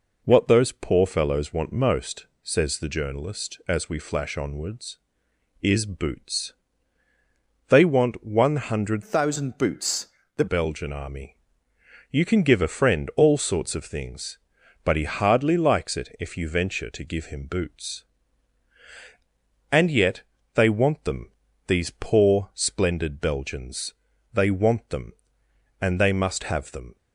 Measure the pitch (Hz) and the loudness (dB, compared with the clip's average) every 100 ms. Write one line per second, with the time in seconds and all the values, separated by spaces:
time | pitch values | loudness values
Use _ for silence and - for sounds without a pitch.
0 | _ _ - 117 - 120 127 - - 90 | _ _ 4 4 8 4 4 -4 2 2
1 | 95 - 73 71 76 82 73 117 127 71 | 4 0 0 -2 -2 -4 -4 -2 0 0
2 | - - _ _ - - 76 - 78 78 | -4 -16 _ _ -6 -2 -2 -4 -6 -6
3 | 71 69 82 107 - - - 85 - 76 | -6 -8 -10 -10 -12 -12 -4 -4 -2 -8
4 | - 76 71 - 71 73 82 117 - - | -4 -6 -4 -6 -6 -6 -8 -10 -16 -18
5 | _ _ _ _ _ _ 101 101 107 90 | _ _ _ _ _ _ 0 0 0 -6
6 | 78 64 - - - _ _ _ _ _ | -6 -6 -8 -8 -8 _ _ _ _ _
7 | _ _ _ _ _ _ _ 131 175 135 | _ _ _ _ _ _ _ 6 6 4
8 | 123 - 110 107 135 147 - 107 101 107 | 2 -2 -2 2 4 2 -2 -2 -2 -4
9 | - 160 147 143 139 - 110 71 - - | -2 0 0 -2 -8 -2 -2 -2 -6 -6
10 | - _ _ - 101 87 80 78 78 71 | -8 _ _ -4 -2 0 -2 -4 -8 -8
11 | 67 67 69 _ _ _ _ _ _ - | -10 -12 -14 _ _ _ _ _ _ -20
12 | _ 131 175 220 143 113 80 - 135 82 | _ -2 2 4 6 4 4 2 2 2
13 | 71 - 151 147 - 87 - 85 - 76 | 0 4 4 4 0 -4 -4 -8 -8 -10
14 | 64 65 - - _ _ _ _ - 78 | -10 -12 -14 -16 _ _ _ _ -2 -2
15 | 76 - 101 123 143 175 156 98 - - | -2 0 2 2 2 2 2 0 -2 -10
16 | 65 - 87 - 80 85 92 - 58 - | -10 -10 -10 -6 -2 -2 -2 -4 -10 -12
17 | 76 82 - 73 69 90 82 _ - - | -8 -8 -6 -12 -6 -6 -6 _ -14 -14
18 | _ _ _ _ _ _ _ _ - - | _ _ _ _ _ _ _ _ -20 -20
19 | - _ _ _ _ _ _ 147 175 135 | -20 _ _ _ _ _ _ 2 4 4
20 | 92 - _ _ _ - 113 104 135 156 | 2 0 _ _ _ 2 2 4 0 0
21 | - 65 57 _ _ _ - 92 82 _ | -4 -6 -10 _ _ _ 0 0 0 _
22 | - 110 101 98 98 - - - 90 87 | 2 4 6 4 -2 -6 -6 0 0 0
23 | 82 71 80 69 69 71 64 - - _ | -4 -4 -4 -4 -8 -12 -12 -12 -12 _
24 | _ _ _ 104 98 92 110 117 _ 71 | _ _ _ 0 0 2 2 2 _ -10
25 | 58 _ _ _ _ _ _ _ 95 90 | -10 _ _ _ _ _ _ _ -2 2
26 | 101 95 92 - - 80 - 69 60 _ | 2 2 -2 -4 -6 -6 -6 -16 -16 _
27 | _ | _